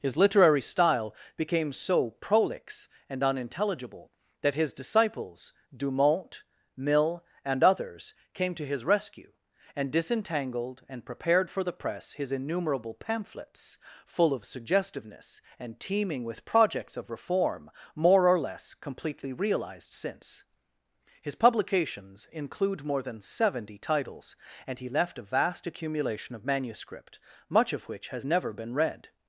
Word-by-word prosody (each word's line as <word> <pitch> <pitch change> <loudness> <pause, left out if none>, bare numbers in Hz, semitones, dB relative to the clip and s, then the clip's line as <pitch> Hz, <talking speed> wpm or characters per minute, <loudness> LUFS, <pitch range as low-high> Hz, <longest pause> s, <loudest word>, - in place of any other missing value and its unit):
His 135 0 -1
literary 185 -6 +7
style 125 - +3 0.2
became 160 -1 0
so 135 -4 +4
prolix 215 - 0 0.2
and 135 -1 -5
unintelligible 135 - -2 0.3
that 145 -1 +2
his 155 -2 +1
disciples 135 - +1 0.2
Dumont, 140 +5 +1 0.3
Mill, 150 +5 +1 0.2
and 135 -1 0
others 85 - +3 0.2
came 185 -2 -2
to 155 -2 -5
his 140 -3 -3
rescue, 200 +4 +1 0.4
and 140 -1 -3
disentangled 145 - 0
and 125 -4 -11
prepared 170 +8 +1
for 190 - -2
the 180 - -3
press 175 - -5
his 140 -3 -3
innumerable 135 -4 -2
pamphlets, 225 -2 -3 0.3
full 165 -4 +2
of 125 -6 -5
suggestiveness 130 - 0 0.2
and 120 -2 -11
teeming 195 -10 -1
with 115 -1 -9
projects 225 -1 +3
of - - -8
reform 180 +10 -2 0.3
more 180 +4 +6
or 180 0 +6
less 140 - -4
completely 140 -1 -7
realized 200 +10 -3
since. - - 0 0.8
His 145 - -4
publications 175 - +2
include 165 +3 -3
more 140 -2 -2
than 115 -4 -9
seventy 115 - +3
titles, 150 +4 -3 0.3
and 130 -1 -7
he 125 0 -8
left 165 +7 -1
a - - -11
vast 175 - 0
accumulation 150 -9 -4
of 115 - -12
manuscript, 130 -4 -3 0.3
much - - +4
of - - -6
which - - -8
has - - -7
never 165 -5 0
been 115 +3 -9
read. 160 +3 -1
150 Hz, 135 wpm, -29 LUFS, 130-180 Hz, 0.8 s, literary